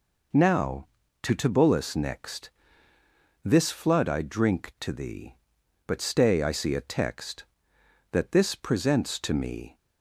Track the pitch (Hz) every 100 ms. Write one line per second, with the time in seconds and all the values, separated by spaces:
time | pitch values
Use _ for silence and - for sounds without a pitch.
0 | _ _ _ 143 180 170 67 67 - _
1 | _ _ - 117 135 107 156 82 - 80
2 | 71 - - - - _ _ _ _ _
3 | _ _ _ _ 101 156 165 - 160 165
4 | 87 76 76 107 110 90 - _ - 71
5 | 65 50 55 _ _ _ _ _ - 92
6 | - - 120 87 73 73 76 67 - -
7 | 67 - - - - _ _ _ _ _
8 | _ 90 - 180 196 - - 107 113 143
9 | - - - 73 64 58 58 _ _ _